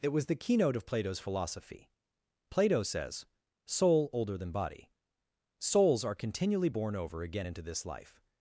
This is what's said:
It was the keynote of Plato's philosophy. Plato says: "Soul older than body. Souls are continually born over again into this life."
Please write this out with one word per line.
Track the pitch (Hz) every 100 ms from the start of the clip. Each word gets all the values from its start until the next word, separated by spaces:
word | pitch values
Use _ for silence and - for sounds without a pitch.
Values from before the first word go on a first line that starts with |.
It | 143
was | 151
the | 139
keynote | 156 - 240 165
of | 123 -
Plato's | 117 95 92
philosophy. | - 95 87 - - - _ _ _ _ _ _ _
Plato | - 208 143
says: | 98 82 67 - - _ _ _ -
"Soul | - 185 160 147
older | 120 107 95
than | 90
body. | 101 82 78 - _ _ _ _ _ _ _
Souls | - 202 190 117
are | 117
continually | 104 113 - 190 202 175
born | 110 107
over | 101 85 82
again | 85 98
into | 90 85
this | 82 80
life." | 90 65 - _ _ _